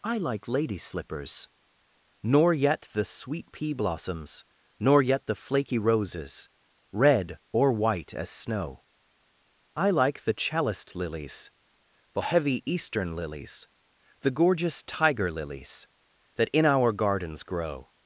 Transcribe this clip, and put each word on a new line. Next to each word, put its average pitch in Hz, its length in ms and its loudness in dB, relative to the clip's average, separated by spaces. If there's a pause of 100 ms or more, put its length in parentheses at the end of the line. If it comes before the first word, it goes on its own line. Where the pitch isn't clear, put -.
I 233 140 -4
like 135 300 -4
lady 123 320 -2
slippers, - 680 -6 (760)
Nor 147 320 6
yet 139 380 0
the 104 120 0
sweet - 460 -6
pea 151 220 -4
blossoms, 85 680 -4 (360)
Nor 135 240 6
yet 131 240 0
the 107 80 0
flaky 135 420 0
roses, 101 720 0 (420)
Red, 101 460 2 (140)
or 131 200 4
white 107 420 -2
as - 160 -6
snow; 90 540 -2 (920)
I 185 160 2
like 143 320 2
the 113 100 2
chaliced - 600 -2
lilies, 80 560 -4 (640)
The 101 80 -2
heavy 143 440 0
Eastern 104 500 -2
lilies, 78 520 -8 (540)
The 139 100 2
gorgeous 165 520 2
tiger 120 480 0
lilies, 71 560 -6 (480)
That 113 160 2
in 156 140 4
our 135 260 4
gardens 98 520 0
grow. 80 480 -6 (140)